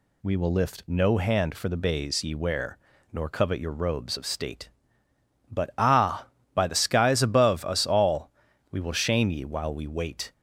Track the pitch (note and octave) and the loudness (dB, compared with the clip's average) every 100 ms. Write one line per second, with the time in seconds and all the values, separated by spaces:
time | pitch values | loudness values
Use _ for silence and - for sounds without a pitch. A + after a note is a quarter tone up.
0 | _ _ G2 F#2+ F2 F2+ F2 - - F2 | _ _ -2 0 2 2 0 -4 -4 2
1 | F#2+ A2 F#2 A2 E2+ - F#2+ F2 F2 D#2 | 4 2 2 0 0 -2 -4 -2 0 -2
2 | C#2+ - D#2+ D2+ E2+ D2+ - - _ _ | -2 -4 -4 -4 -2 -2 -6 -12 _ _
3 | _ F2 D#2 - F2+ D#2 D#2+ D2+ F2 D2 | _ -6 -6 0 0 0 -4 -4 -2 -2
4 | B1 - - - C#2 - - _ _ _ | -6 -8 -6 -6 -8 -10 -18 _ _ _
5 | _ _ _ _ _ G#2 F2 - A#2 C3+ | _ _ _ _ _ -4 -4 2 4 6
6 | F#2+ - - _ _ - F2+ D#2+ - A#2 | 4 -2 -12 _ _ 0 0 0 2 4
7 | B2 C3 B2 B2+ A#2+ F2 F2+ F#2 - G2+ | 4 2 2 6 4 4 -2 -4 2 4
8 | G2 D2+ - _ _ _ _ G2 E2+ E2+ | 4 0 -6 _ _ _ _ -6 -4 -2
9 | - A2+ G#2+ D#2 C#2 D2+ D#2 D2 D2+ D#2+ | 2 2 2 0 -4 -4 -4 -4 -6 -4
10 | E2+ - - _ | -6 -6 -14 _